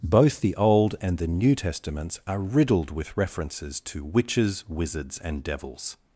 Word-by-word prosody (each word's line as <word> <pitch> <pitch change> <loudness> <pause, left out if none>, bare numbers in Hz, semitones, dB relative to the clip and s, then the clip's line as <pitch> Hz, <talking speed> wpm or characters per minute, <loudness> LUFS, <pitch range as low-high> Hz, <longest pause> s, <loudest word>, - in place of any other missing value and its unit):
Both 145 -2 +5
the 105 -4 +1
Old 105 +1 +5
and 90 -2 -1
the 85 - -3
New 120 +12 +4
Testaments 80 - -5
are 95 0 -3
riddled 100 - +3
with 80 0 -8
references 70 -2 -4
to 75 - -9
witches, 115 +2 +1
wizards, 80 -4 -5
and 75 -5 -7
devils. - - -7
90 Hz, 155 wpm, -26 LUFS, 80-105 Hz, -, Both